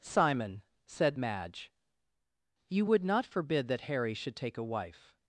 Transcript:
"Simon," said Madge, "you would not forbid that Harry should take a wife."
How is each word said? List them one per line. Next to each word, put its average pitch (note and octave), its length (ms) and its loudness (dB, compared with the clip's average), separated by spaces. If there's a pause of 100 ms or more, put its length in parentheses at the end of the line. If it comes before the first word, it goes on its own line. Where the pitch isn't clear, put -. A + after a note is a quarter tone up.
"Simon," A#2+ 600 2 (220)
said D3 320 2
Madge, G2+ 540 -6 (960)
"you G3+ 180 0
would G#3 200 4
not G#3 220 0
forbid D3+ 420 -2
that B2 140 0
Harry A#2+ 320 -2
should A#2 220 -8
take A#2+ 220 -6
a A#2 60 -6
wife." G#2+ 520 -8 (120)